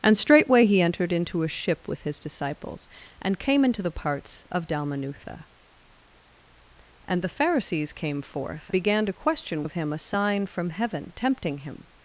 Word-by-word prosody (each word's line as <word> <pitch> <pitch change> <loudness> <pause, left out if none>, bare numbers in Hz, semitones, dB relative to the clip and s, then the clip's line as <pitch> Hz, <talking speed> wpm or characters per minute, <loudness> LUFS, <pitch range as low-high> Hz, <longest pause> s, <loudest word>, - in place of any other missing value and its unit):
And 215 0 +8
straightway 255 -2 +8
he 200 -3 +5
entered 175 +1 +1
into 170 -1 -1
a - - 0
ship 160 +1 -3
with - - -7
his 150 -1 -4
disciples, 145 -1 -7 0.3
and 195 -1 -1
came 275 0 +4
into 235 -6 +1
the 175 - -2
parts 145 -2 -5
of 175 -2 -3
Dalmanutha. 145 -2 -6 1.6
And 180 -1 -1
the 185 - -2
Pharisees 205 - 0
came 145 -3 -5
forth, 145 +4 -9
began 210 +3 +2
to 195 - -2
question 290 - -2
of 155 0 -7
him 155 -4 -3
a 150 - -4
sign 200 +3 0
from 175 -2 -5
heaven, 220 +7 -5
tempting 220 - -2
him. 140 -2 -14
175 Hz, 165 wpm, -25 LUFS, 150-210 Hz, 1.6 s, And